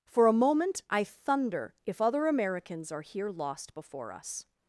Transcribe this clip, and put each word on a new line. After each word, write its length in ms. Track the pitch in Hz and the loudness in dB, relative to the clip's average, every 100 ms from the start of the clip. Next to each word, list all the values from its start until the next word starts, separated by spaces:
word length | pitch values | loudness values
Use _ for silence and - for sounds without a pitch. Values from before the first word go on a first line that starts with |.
For 220 | _ 240 226 | _ 4 6
a 60 | |
moment 500 | 226 262 302 370 381 - | 6 4 4 0 -4 -4
I 140 | 208 | -2
thunder 720 | 202 - - 277 247 170 110 _ - | -2 -6 -2 0 0 -4 -8 _ -10
if 160 | 180 | 0
other 240 | 220 285 311 | 2 4 2
Americans 640 | 285 190 180 - 165 160 | 2 0 -4 -8 -12 -8
are 100 | 156 | -10
here 280 | 151 196 208 | -8 -8 -6
lost 440 | 170 143 135 - | -4 -6 -6 -12
before 380 | - - 139 113 | -16 -12 -10 -10
us. 340 | 90 - - - _ | -10 -12 -14 -14 _